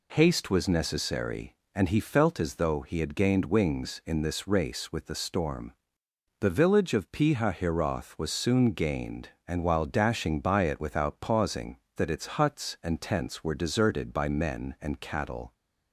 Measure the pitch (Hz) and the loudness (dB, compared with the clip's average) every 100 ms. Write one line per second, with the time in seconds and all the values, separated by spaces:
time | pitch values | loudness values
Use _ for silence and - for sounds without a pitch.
0 | _ - 170 165 - 92 87 82 78 78 | _ 4 6 4 2 2 4 2 2 -4
1 | - 62 60 55 58 _ _ 101 92 104 | -2 -2 -4 -6 -10 _ _ 0 2 2
2 | - 143 160 - 78 - 82 73 64 82 | 2 2 2 2 -4 0 0 0 -2 -4
3 | 78 - 98 95 76 110 90 65 64 - | -4 2 4 4 2 2 2 0 -6 -10
4 | - 80 78 - - 98 67 - - 80 | -4 -2 0 -4 0 0 0 -6 -8 -8
5 | - 78 - 98 80 65 58 _ _ _ | -6 -8 -4 -4 -4 -6 -10 _ _ _
6 | _ _ _ _ 101 87 175 208 185 110 | _ _ _ _ 0 4 4 4 4 -2
7 | - - 151 131 113 87 87 82 76 65 | -2 0 2 4 0 0 0 2 0 -2
8 | - - 78 - 120 127 120 82 78 67 | -8 -8 -6 -2 2 4 4 2 -2 -2
9 | 58 60 58 _ - 87 85 82 76 110 | -6 -10 -14 _ -6 -2 2 2 2 2
10 | 107 113 87 76 90 101 85 67 76 80 | 2 0 -2 0 2 2 2 -2 -4 -2
11 | 73 - - 110 95 67 58 64 _ - | -2 -2 0 0 0 -4 -10 -14 _ -4
12 | 82 78 - - 147 - - - 85 82 | -2 -2 -6 0 0 0 -12 -8 -4 -4
13 | - 101 64 - 80 76 85 110 107 73 | -2 -2 -2 -6 -4 -2 -2 2 2 0
14 | 60 73 73 73 80 60 67 - 76 69 | -4 -2 0 0 -2 -4 -8 -6 -6 -6
15 | - 78 64 60 58 _ _ _ _ | -6 -6 -6 -8 -12 _ _ _ _